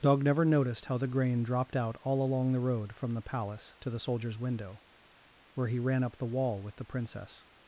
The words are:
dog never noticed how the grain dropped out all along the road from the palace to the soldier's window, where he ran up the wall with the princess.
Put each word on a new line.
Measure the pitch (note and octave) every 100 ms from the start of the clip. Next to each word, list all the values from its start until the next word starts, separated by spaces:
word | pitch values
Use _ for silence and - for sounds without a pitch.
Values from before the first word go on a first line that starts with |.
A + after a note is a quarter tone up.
dog | C#3 C#3
never | C#3+ C#3+
noticed | E3 D3+ B2+ A2+
how | - B2+
the | B2+
grain | C3 B2+ A#2+
dropped | A#2 B2+ C3
out | C3+ A2+ A2+
all | C3+ C3+
along | C3+ C3 C3
the | B2+
road | B2+ A#2 G#2
from | - A#2+
the | A#2
palace | - B2+ G#2 G#2+ - -
to | -
the | A2+
soldier's | - A#2+ A#2 G#2+
window, | B2+ A#2 G2 G#2 - - - - - - -
where | - A#2+
he | A#2+
ran | B2+ C3
up | B2 -
the |
wall | A#2+ B2 C3 G2+
with | G2+ -
the |
princess. | A#2+ B2+ A#2 G#2+ G2 - - -